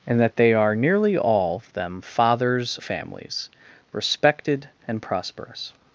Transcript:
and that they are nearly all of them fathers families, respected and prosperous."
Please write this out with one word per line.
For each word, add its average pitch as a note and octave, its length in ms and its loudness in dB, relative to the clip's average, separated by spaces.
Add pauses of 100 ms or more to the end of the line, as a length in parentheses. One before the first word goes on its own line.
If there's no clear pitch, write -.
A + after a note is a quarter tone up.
and A#2 140 2
that A2+ 180 2
they A#2 160 6
are G#2+ 220 4
nearly F#3+ 420 2
all G2 500 0
of - 60 -20
them F2+ 300 -6
fathers A#2+ 760 0
families, - 680 -10 (420)
respected C#3+ 760 0 (200)
and A2 140 -4
prosperous." - 720 -10 (200)